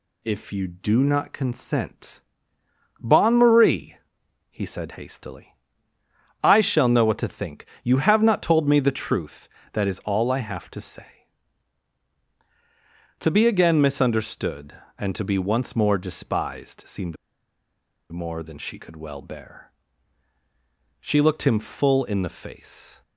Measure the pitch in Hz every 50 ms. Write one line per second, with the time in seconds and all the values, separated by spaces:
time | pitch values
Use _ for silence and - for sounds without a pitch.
0 | _ _ _ _ _ 113 104 - - - 104 98 95 90 87 87 - 107 107 123
1 | 139 143 147 143 143 - - - 131 127 117 - - - 156 135 95 - _ _
2 | - - - - _ _ _ _ _ _ _ _ _ _ _ _ _ _ _ _
3 | - 113 147 170 196 226 240 240 240 240 226 233 226 175 113 82 - - - _
4 | _ _ _ _ _ _ _ _ _ _ _ - 101 - - 90 82 80 - -
5 | 78 - - - - - 67 71 - _ _ _ _ _ _ _ _ _ _ _
6 | _ _ _ _ _ _ _ _ - 160 196 220 214 - - 156 135 120 120 120
7 | 113 110 - - - 101 - - 104 82 - - - _ - - _ 120 127 135
8 | 139 202 214 214 214 226 202 - - - 170 156 151 143 147 147 131 139 131 -
9 | - - 131 92 80 - - - - _ _ - _ _ - 107 101 98 92 -
10 | _ 107 101 107 117 123 127 135 120 104 101 87 - - - 107 - - - -
11 | - - _ _ _ _ _ _ _ _ _ _ _ _ _ _ _ _ _ _
12 | _ _ _ _ _ _ _ _ _ _ _ _ _ _ _ _ _ _ _ _
13 | _ _ _ _ - 165 151 208 226 233 220 180 180 170 165 151 143 139 - -
14 | 139 123 110 110 104 - - _ - 90 76 71 73 76 - - - _ _ -
15 | 104 98 92 - 101 95 101 95 92 95 107 120 120 - - 117 107 104 101 95
16 | 92 92 - - - _ 95 85 78 69 67 65 65 - - - - - - -
17 | 95 85 78 - _ _ _ _ _ _ _ _ _ _ _ _ _ _ _ _
18 | _ _ 85 87 85 82 82 82 80 80 76 71 - - - 73 - - 80 80
19 | 78 76 71 69 69 - 76 73 71 - - - - _ _ _ _ _ _ _
20 | _ _ _ _ _ _ _ _ _ _ _ _ _ _ _ _ _ _ _ _
21 | _ - - 147 147 156 151 - - 139 117 104 - - - - 147 139 135 135
22 | 127 101 104 98 92 90 - - - - - - - - - - - - - -
23 | _ _ _